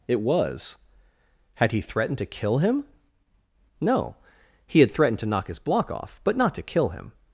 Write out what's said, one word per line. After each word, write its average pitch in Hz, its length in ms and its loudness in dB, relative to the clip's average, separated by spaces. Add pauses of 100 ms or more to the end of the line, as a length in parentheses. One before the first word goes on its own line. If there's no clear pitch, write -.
It 120 140 2
was. 110 560 -2 (760)
Had 113 160 2
he 110 100 -2
threatened 120 380 -2
to 101 60 -2
kill 110 340 -2
him? 247 260 2 (920)
No. 185 360 -2 (500)
He - 140 4
had 135 120 8
threatened 123 280 2
to 113 60 -6
knock 107 220 -2
his 87 120 -10
block 196 320 -2
off, - 320 -10
but 220 140 0
not 254 180 0
to - 60 -6
kill - 280 0
him. - 240 -12 (200)